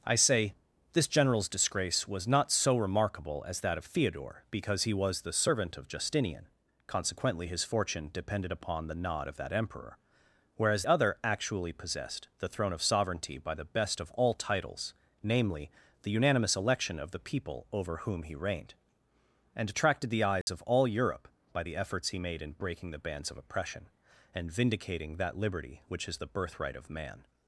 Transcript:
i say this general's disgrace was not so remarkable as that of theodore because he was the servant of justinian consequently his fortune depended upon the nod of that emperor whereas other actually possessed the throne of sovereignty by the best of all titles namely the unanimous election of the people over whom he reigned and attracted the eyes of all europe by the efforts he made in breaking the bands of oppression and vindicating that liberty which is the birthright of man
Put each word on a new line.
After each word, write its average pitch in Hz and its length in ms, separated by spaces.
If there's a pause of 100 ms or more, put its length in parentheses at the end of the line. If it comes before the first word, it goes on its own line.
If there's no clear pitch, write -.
i 120 120
say 113 380 (400)
this 165 140
general's 127 400
disgrace - 600
was 95 200
not 139 240
so - 240
remarkable 95 720
as 92 120
that 87 180
of 78 80
theodore 85 640
because 101 340
he 110 120
was 95 260
the 85 120
servant 110 440
of 67 100
justinian 90 600 (400)
consequently 90 580
his 85 180
fortune 87 480
depended 92 400
upon 80 360
the 80 80
nod 82 320
of 71 100
that 67 160
emperor 101 460 (580)
whereas 107 300
other 139 380
actually 98 480
possessed - 560 (100)
the 92 80
throne 98 260
of 82 100
sovereignty 92 540
by 80 160
the 78 120
best - 340
of 82 140
all 120 200
titles - 640 (300)
namely 104 480 (300)
the 104 100
unanimous 123 420
election 98 460
of 85 100
the 90 80
people - 540
over 87 240
whom 90 260
he 78 140
reigned 87 380 (840)
and 110 140
attracted 143 380
the 110 140
eyes 98 300
of - 100
all 127 240
europe 107 400 (260)
by 87 120
the 80 120
efforts 92 360
he 95 80
made 85 240
in 76 100
breaking 87 380
the 76 80
bands 73 320
of 71 80
oppression - 480 (480)
and 85 180
vindicating 90 640
that 90 220
liberty 85 500
which - 180
is 87 120
the - 80
birthright 80 500
of - 140
man 73 340 (240)